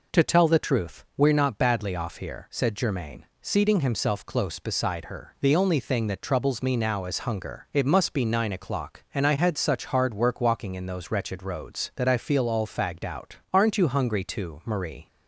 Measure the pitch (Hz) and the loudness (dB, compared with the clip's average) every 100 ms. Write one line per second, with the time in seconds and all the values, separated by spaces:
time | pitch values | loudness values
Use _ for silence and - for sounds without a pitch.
0 | _ - 156 170 165 160 - 127 87 - | _ 2 6 6 6 4 4 0 0 -10
1 | - - 147 147 143 104 123 117 101 87 | -16 2 4 4 2 2 0 2 -2 -4
2 | 85 - 87 58 - - 120 104 117 95 | -4 -6 -8 -8 -12 -2 -2 0 -2 -2
3 | 78 - - _ - 202 208 208 135 110 | -6 -12 -18 _ -2 2 4 4 2 0
4 | 120 104 - 131 95 - - - 104 85 | 0 -2 -2 -2 -2 -4 -6 -2 -2 -4
5 | - 85 - _ 139 160 196 156 - 123 | -8 -12 -12 _ 2 2 2 0 0 -2
6 | 110 95 - 131 135 120 131 123 110 101 | 0 -4 -2 0 0 -2 -2 0 0 -2
7 | 92 - - 104 76 57 - 147 131 185 | -4 -4 -4 -4 -6 -12 -2 0 4 2
8 | - 143 117 117 113 95 - 95 76 - | 2 -2 0 0 -2 -4 -6 -6 -6 -14
9 | _ 143 143 139 180 156 - 131 - 131 | _ 0 0 2 2 0 -2 -2 0 0
10 | 127 104 120 - 120 113 101 92 92 92 | 0 2 0 2 0 0 -4 -6 -6 -6
11 | - 104 - 92 95 85 64 - - - | -2 -2 -2 -8 -6 -6 -8 -8 -8 -2
12 | 127 123 - 143 120 113 110 - 95 85 | 0 0 2 0 2 0 -2 -2 -4 -4
13 | 90 76 - - _ 190 220 208 160 135 | -8 -8 -12 -20 _ 4 4 4 2 2
14 | 123 107 92 - 87 76 - 104 87 65 | 2 0 -2 -4 -6 -8 -4 -4 -4 -8
15 | - _ | -16 _